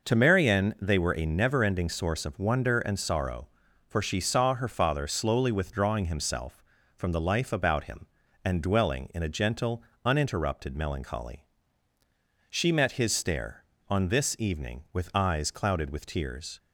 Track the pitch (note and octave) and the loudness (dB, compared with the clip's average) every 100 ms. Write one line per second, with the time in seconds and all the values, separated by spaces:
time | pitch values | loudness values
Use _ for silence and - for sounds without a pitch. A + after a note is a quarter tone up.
0 | - A2+ C3+ F#3+ C#3 G2 G2+ - G2 G2 | 2 4 6 6 6 4 2 -2 2 2
1 | E2+ D#2+ D#2 D#2+ B2 C#3 G#2 F2+ E2+ - | 2 0 0 2 2 2 2 2 -2 -2
2 | F2 D#2+ F2+ - G2+ B2+ B2+ A#2+ - G2 | -2 -2 -6 -4 0 0 2 0 0 -4
3 | - E2 C2 A#1+ - _ _ _ _ G#2+ | 0 -2 -2 -6 -12 _ _ _ _ -4
4 | - F#2+ - B2+ B2+ B2+ B2 - E2+ C#2+ | -2 -2 0 2 2 0 -6 0 0 2
5 | D2 - A2 A#2+ C3 G2+ F2+ G2 G2+ G#2+ | -4 -2 0 2 2 0 -2 0 0 0
6 | F2 D2+ - B1 B1 - _ _ _ _ | -2 -2 -4 -4 -8 -14 _ _ _ _
7 | F#2 E2 E2+ G#2+ B2+ G#2 F2+ D2+ - A1 | -2 0 2 0 0 0 2 0 -2 -16
8 | - _ _ _ G2 F2+ E2+ A2 F#2+ C2 | -18 _ _ _ -2 0 2 2 2 -2
9 | C2+ F2 D#2+ - G#2 A2+ A#2 A#2 - _ | -6 -6 -6 0 -2 0 -4 -6 -12 _
10 | A#2+ C#3+ C#3 F2+ D2 C2+ D2 C#2 D2+ C#2+ | 0 2 0 0 -2 -4 -8 -4 -4 -4
11 | C2 A#1 A#1+ - _ _ _ _ _ _ | -6 -8 -8 -14 _ _ _ _ _ _
12 | _ _ _ _ _ - E3+ D#3+ C3 - | _ _ _ _ _ 0 2 4 2 2
13 | A2+ - - D2 A1 - _ _ _ G2 | 0 0 -2 -2 -4 -12 _ _ _ 0
14 | F#2 B2 D3 - A2 D#2+ B1+ A#1+ - F2+ | 2 2 0 -2 -2 -2 -6 -10 -6 -6
15 | F2+ G2 F#2+ D#2+ D2+ - G#2 F2+ D2 D2 | -2 0 2 0 -2 -2 0 0 -2 -6
16 | - F#2+ C#2 B1+ - - _ | -6 -4 -4 -8 -14 -16 _